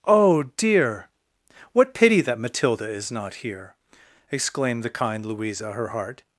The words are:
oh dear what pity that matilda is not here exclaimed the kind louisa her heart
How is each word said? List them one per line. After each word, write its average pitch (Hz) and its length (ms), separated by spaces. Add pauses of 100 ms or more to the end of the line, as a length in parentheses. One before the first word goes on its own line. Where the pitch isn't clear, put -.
oh 196 380 (140)
dear 151 500 (640)
what 254 200
pity 226 280
that 120 180
matilda 117 460
is 104 260
not 101 240
here 98 400 (560)
exclaimed 127 500
the 113 80
kind 110 360
louisa 107 480
her 110 140
heart 110 340 (160)